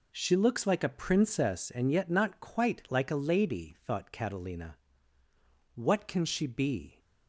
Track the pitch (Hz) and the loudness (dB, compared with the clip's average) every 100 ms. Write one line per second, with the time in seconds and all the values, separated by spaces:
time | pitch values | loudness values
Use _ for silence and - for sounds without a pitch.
0 | _ - - 180 226 254 202 180 139 - | _ -8 2 4 4 4 0 2 0 -4
1 | - 185 214 - 117 90 - 123 131 165 | 2 4 4 2 0 0 -6 -2 0 0
2 | 175 180 208 - - - 233 - - 131 | 0 0 0 -4 -8 0 0 -2 -2 -2
3 | 135 147 143 180 208 98 80 - - 104 | 0 -2 2 2 2 -2 -6 -14 -6 -6
4 | - - 107 98 90 87 82 80 _ _ | -6 -6 -4 -4 -8 -8 -10 -16 _ _
5 | _ _ _ _ _ _ _ - 117 208 | _ _ _ _ _ _ _ -4 0 0
6 | - 185 165 - 143 117 135 110 73 _ | 0 -2 -2 -2 -4 -2 -2 -2 -8 _
7 | _ _ | _ _